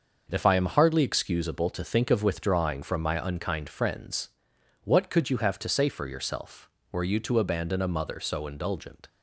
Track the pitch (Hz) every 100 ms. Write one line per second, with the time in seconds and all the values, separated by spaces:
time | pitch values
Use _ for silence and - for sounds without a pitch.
0 | _ _ - 87 101 92 92 - 160 160
1 | 135 - - 85 80 73 82 - 87 113
2 | 123 110 104 - 101 90 80 69 - 85
3 | 80 82 92 87 - 80 73 - 110 -
4 | - - - _ _ _ _ _ - 151
5 | - 170 139 127 107 - 104 - 143 -
6 | 69 67 - - - - - _ _ 90
7 | 92 107 - 117 92 85 85 92 95 82
8 | 78 - - 76 76 71 87 90 - -
9 | - _